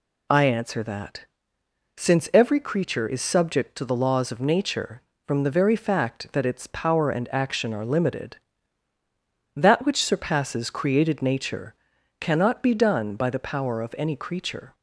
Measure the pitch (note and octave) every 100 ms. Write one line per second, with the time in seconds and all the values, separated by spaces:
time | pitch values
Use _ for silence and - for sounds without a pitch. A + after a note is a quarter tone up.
0 | _ _ _ C#3+ C#3+ A#2 A#2 A#2+ A2 G2+
1 | F#2+ - - _ _ _ _ _ _ -
2 | - E3+ - G3 A#3+ C#4+ - G3+ F3+ -
3 | A2+ C3 - F3+ E3 C#3 A#2+ - B2+ B2
4 | C3 B2+ B2+ A#2 C3+ F3 - - - A2+
5 | _ _ - C#3+ C#3 D#3+ G3 A3+ - F#3+
6 | A#2 _ - D3 B2+ - - - E3 E3
7 | D3 A#2+ A#2+ C3+ C3+ - A#2 G#2+ A2+ D3+
8 | D#3 - - - _ _ _ _ _ _
9 | _ _ _ _ _ - F3+ - C#4 C4+
10 | - - - D3+ C3+ A2+ A#2 - C#3+ C3+
11 | D#3+ C#3 C3 C3 - - G2 _ _ _
12 | _ _ - D#3 G#3 - B3 A3 A3 C#3+
13 | G#2 G#2 B2 C3 - C#3+ C3 A2+ A2+ -
14 | D#3 C#3 - F3+ - - C3 _